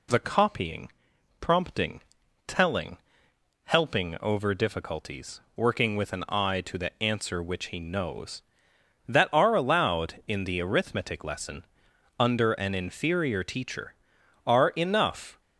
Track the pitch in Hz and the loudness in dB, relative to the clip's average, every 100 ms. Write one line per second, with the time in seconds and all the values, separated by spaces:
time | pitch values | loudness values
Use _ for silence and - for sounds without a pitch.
0 | - 120 - - 208 - 85 76 - _ | 2 0 4 4 4 2 -6 -6 -14 _
1 | _ _ _ _ - 175 175 - 85 - | _ _ _ _ 2 2 2 -2 -2 -4
2 | _ _ _ _ - - 185 101 92 92 | _ _ _ _ -4 4 6 6 2 -14
3 | _ _ _ _ _ _ - 165 156 107 | _ _ _ _ _ _ 2 2 4 0
4 | 90 82 107 104 101 95 107 92 - 80 | -2 -2 0 0 0 0 0 -2 -6 -8
5 | - 69 - - _ - 117 - 117 104 | -8 -12 -14 -18 _ 0 0 4 2 2
6 | 101 92 - 104 98 95 - 120 - _ | -2 -4 -2 0 0 -2 -4 -6 -6 _
7 | 107 107 - 90 85 90 - 90 82 98 | -2 -2 -4 -6 -4 -6 -6 -8 -6 -4
8 | 85 55 - - _ _ _ _ _ _ | -4 -8 -12 -14 _ _ _ _ _ _
9 | - 127 185 151 208 214 131 170 135 85 | 0 2 4 4 4 4 2 2 2 0
10 | 82 - - 101 92 90 90 143 - 104 | -4 -8 -6 -4 -2 -2 0 -2 -2 -6
11 | - 80 80 73 - 73 - _ _ _ | -6 -8 -8 -8 -10 -12 -16 _ _ _
12 | _ - 120 120 113 107 98 95 90 - | _ 0 0 4 2 2 -2 -2 -6 -4
13 | 151 175 151 101 90 131 127 - - _ | -2 -2 -2 -2 -4 -8 -8 -10 -12 _
14 | _ _ _ _ - 120 160 - 175 214 | _ _ _ _ 2 4 4 2 0 2
15 | 123 - - - _ | 0 -2 -16 -20 _